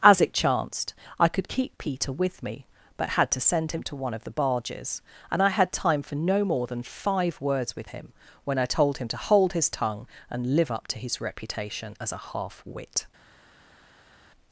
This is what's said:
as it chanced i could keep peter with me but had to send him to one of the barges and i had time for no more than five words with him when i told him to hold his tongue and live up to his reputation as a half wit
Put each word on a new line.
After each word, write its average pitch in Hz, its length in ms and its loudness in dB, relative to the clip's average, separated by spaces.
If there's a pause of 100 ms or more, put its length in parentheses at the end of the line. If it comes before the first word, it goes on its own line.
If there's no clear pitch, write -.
as 208 160 10
it - 140 4
chanced - 600 -2 (260)
i 170 80 6
could - 200 -2
keep - 300 -4
peter 135 340 -4
with 175 320 -2
me 117 240 -10 (300)
but - 140 -4
had 143 220 2
to 131 80 0
send 160 320 0
him 165 140 -4
to - 120 -8
one 131 180 -4
of 117 100 -8
the - 60 -8
barges 127 720 -2 (300)
and 175 100 2
i 196 80 4
had 185 220 4
time 151 320 0
for - 120 -8
no 190 300 2
more 131 220 0
than 120 160 -6
five 185 580 -2
words 139 340 -2
with 113 140 -10
him 120 260 -12 (300)
when 135 160 -2
i 127 60 2
told 143 340 2
him 117 100 -6
to - 80 -8
hold 190 360 4
his 165 160 0
tongue 110 380 -4 (220)
and 123 280 -2
live 165 140 2
up 113 180 -4
to 113 100 -6
his 120 220 -6
reputation 107 800 -8
as 110 120 -6
a - 80 -10 (120)
half 101 320 -8
wit - 420 -8 (1500)